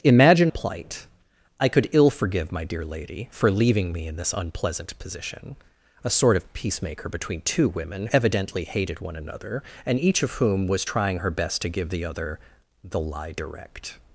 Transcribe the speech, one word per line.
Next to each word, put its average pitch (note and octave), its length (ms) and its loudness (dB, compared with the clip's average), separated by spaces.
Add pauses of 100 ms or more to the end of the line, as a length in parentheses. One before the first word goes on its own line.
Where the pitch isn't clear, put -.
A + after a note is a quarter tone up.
Imagine D#3 480 8
plight! F#2 600 -6 (520)
I C3+ 120 2
could B2+ 220 4
ill D3 180 8
forgive F#2 420 -2
my E2 120 -4
dear E2 200 -6
lady D#2+ 460 -10
for - 200 2
leaving G2+ 420 2
me E2 140 -6
in D#2 100 -8
this - 200 -6
unpleasant F2 640 -6
position, - 580 -12 (480)
a B2 60 0
sort A#2 260 4
of - 160 -4
peacemaker - 560 -6
between E2 320 -6
two - 260 2
women F#2+ 440 -4
evidently G2+ 540 0
hated F2+ 340 -4
one E2+ 160 -10
another, G2+ 480 -10 (220)
and B2+ 160 0
each F#3 200 2
of C3+ 120 -2
whom G2 340 2
was F#2+ 180 0
trying G2 360 -2
her F2+ 120 -2
best E2 300 -4
to F2 80 -4
give E2+ 220 -4
the E2+ 160 -4
other D#2+ 320 -8 (440)
"the E2 180 -4
lie D#2 320 -6
direct." - 680 -12 (160)